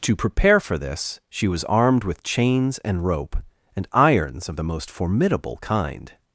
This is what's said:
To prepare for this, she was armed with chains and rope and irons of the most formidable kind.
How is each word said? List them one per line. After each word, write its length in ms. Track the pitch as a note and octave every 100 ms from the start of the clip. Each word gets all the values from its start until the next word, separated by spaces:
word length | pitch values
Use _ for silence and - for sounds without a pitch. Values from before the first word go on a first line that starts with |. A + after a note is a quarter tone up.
To 140 | -
prepare 480 | G#2 G#2 - G3 G#3
for 180 | - D#2+
this, 400 | C2+ D2 - - _
she 200 | - G#2
was 160 | E2+
armed 400 | - G#2+ B2 B2+
with 180 | F#2+ E2
chains 560 | - - B2 B2+ C3 C3
and 260 | - F2+
rope 320 | F2+ D#2 C#2+ - - _ _
and 120 | - -
irons 560 | - D3+ A#2 C#2+ B1 -
of 60 |
the 80 | D#2
most 260 | D#2+ E2 -
formidable 720 | - F2 G#2+ F#3+ C3 - A#1+
kind. 520 | - G#2+ D2+ C#2 - _ _